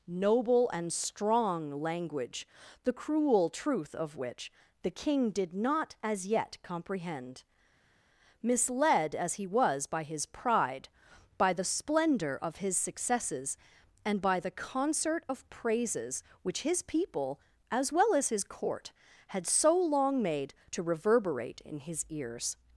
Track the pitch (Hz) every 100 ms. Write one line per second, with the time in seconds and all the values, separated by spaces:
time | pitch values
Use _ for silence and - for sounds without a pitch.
0 | - 175 202 233 233 247 247 170 170 -
1 | - - 208 233 220 170 151 143 160 170
2 | 170 147 120 - - - - - - 240
3 | - 302 294 214 165 - 302 240 151 -
4 | 156 147 123 - - _ _ _ 190 -
5 | 302 277 233 196 180 185 240 311 294 -
6 | 214 208 185 220 - - - 175 175 190
7 | 170 147 127 127 _ _ _ _ _ _
8 | _ _ _ _ 226 247 - 254 302 233
9 | 156 - 170 - 196 214 220 139 - 165
10 | 151 156 - - 254 220 135 135 - _
11 | - - _ _ 190 180 185 - - 311
12 | 330 262 151 135 170 - 196 180 - -
13 | - 240 - 143 135 - - - _ _
14 | 214 208 190 185 185 - - 262 285 302
15 | 320 320 - 269 - - 233 226 233 135
16 | 117 - - - 190 - 294 359 - 311
17 | 381 151 135 143 _ _ _ 240 269 311
18 | 453 311 262 214 - - 190 123 - _
19 | - - - 196 170 - 311 349 339 285
20 | 269 269 196 147 139 - - - 170 165
21 | 214 240 190 123 127 - - 151 143 160
22 | - 156 120 120 - - _